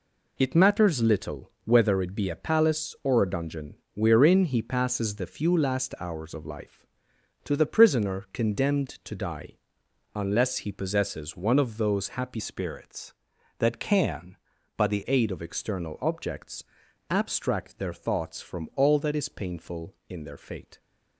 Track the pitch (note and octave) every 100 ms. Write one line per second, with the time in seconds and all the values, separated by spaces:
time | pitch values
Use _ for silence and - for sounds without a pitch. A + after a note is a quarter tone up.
0 | _ _ _ _ C3 E3 G3 G3+ G#3 C3
1 | A2+ G#2 - C#2+ - _ - A#2 G#2+ F#2+
2 | F2+ G2+ F#2+ E2 - D#3+ D#3 D3+ - -
3 | C#3 B2 F#2+ F2+ E2 D#2+ D2 - _ -
4 | A2 A2+ D3+ F#3+ F3 A#2+ - B2+ B2+ -
5 | A2 G#2 F#2 - D#3+ F3 C#3 C3 - -
6 | F2+ D#2+ D#2+ D#2 D#2 D2 - _ _ _
7 | _ _ _ _ - C#3+ D3+ - A3+ C3+
8 | G2+ F#2+ - - A2 G#2 C3+ C#3+ C3+ -
9 | - G2+ F#2+ D2+ D#2+ _ _ _ _ _
10 | _ G#2 G2 G#2+ B2+ - G#2 - F#2+ G2+
11 | G2+ - D2+ - F#2+ C#3 B2+ A2 G#2+ G2+
12 | - - B2+ A2+ - - F2+ C#2+ - -
13 | - _ _ _ _ _ A#2 A#2 - G3+
14 | A#2 D2 F2 - _ _ _ - G#2 G#2
15 | - C3+ A2 F2 E2+ - - F#2+ E2 -
16 | C#3+ E3 - D2+ - - - _ _ _
17 | _ F#3 G#3 - - G2+ - _ F#2 E2+
18 | - G2 E2 - - F2 D#2+ - C#3 D3+
19 | D3 D3+ - - F#2+ F2 - F2 E2 _
20 | _ F2+ D2 C#2+ - D#2 - - _ _
21 | _